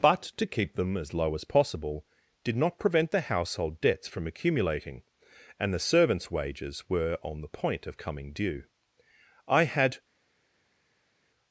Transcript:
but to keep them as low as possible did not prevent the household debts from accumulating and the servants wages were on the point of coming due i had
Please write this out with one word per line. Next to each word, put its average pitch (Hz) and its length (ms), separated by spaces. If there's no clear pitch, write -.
but 170 220
to - 100
keep - 260
them 95 240
as 78 160
low 80 220
as 76 80
possible 76 600
did 113 140
not 156 220
prevent 165 320
the 185 100
household 85 580
debts 104 280
from 85 180
accumulating 82 800
and 101 120
the 87 160
servants 151 440
wages 71 580
were 82 320
on 78 200
the 76 140
point 120 300
of 76 120
coming 71 360
due 78 320
i 151 180
had 135 340